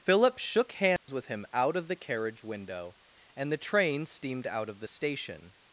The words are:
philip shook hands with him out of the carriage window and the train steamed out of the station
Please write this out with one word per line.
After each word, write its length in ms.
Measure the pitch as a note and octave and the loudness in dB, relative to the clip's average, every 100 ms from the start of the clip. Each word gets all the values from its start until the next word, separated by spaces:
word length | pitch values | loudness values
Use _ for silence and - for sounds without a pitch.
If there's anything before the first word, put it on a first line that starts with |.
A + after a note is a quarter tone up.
philip 380 | - G3 B3 B3 | 6 6 6 4
shook 320 | - G#3+ A#3 | 2 2 2
hands 420 | - F#3+ F3+ - | 2 2 2 -2
with 140 | C3+ - | -8 -4
him 180 | G#2+ G#2 | -8 -4
out 240 | A#2+ C3 F3 | 2 2 0
of 100 | E3 | -4
the 80 | |
carriage 480 | F3+ - A#2 A2 A2+ | -8 -2 -2 -2 -4
window 520 | A2 G#2 F#2+ F2+ F2 - _ - - | -8 -8 -8 -8 -10 -14 _ -20 -18
and 160 | - C#3+ | -6 -2
the 160 | D3+ - | -2 2
train 400 | G#3 F3 C#3+ D#3 | 2 2 0 -2
steamed 400 | - C#3 B2+ A#2+ | -4 -4 -4 -4
out 200 | A2 G#2+ | -4 -4
of 120 | G2+ | -6
the 80 | |
station 680 | G#2+ - D3 C#3 - D#2+ E2+ - _ | -8 -4 -4 -4 -8 -12 -16 -20 _